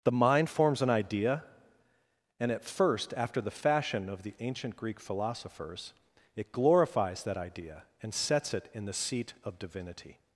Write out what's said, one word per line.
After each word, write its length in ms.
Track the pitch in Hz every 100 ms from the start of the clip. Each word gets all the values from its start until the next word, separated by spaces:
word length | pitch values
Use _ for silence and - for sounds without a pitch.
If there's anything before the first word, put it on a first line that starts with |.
The 80 | -
mind 380 | 123 120 143 160
forms 320 | - 156 135
an 80 | 127
idea, 540 | 113 98 104 110 147 - - _ _ _ _ _ _ _ _
and 120 | 120
at 140 | 113
first, 480 | - - 185 107 -
after 240 | - 117 127
the 120 | 104
fashion 580 | - 147 151 135 110 95
of 140 | 95
the 100 | 101 -
ancient 360 | 120 127 123
Greek 240 | - 113 104
philosophers, 920 | - 98 110 120 - - 80 90 - _ _ _ _
it 160 | - 107
glorifies 720 | 123 131 175 165 117 95 90
that 140 | 107 95
idea 460 | 90 90 82 76 - _
and 120 | 110
sets 400 | - - 147 -
it 160 | 104 -
in 120 | 113
the 80 | 101
seat 400 | 92 - 127 113 -
of 160 | 107 92
divinity. 640 | 92 98 90 87 82 - _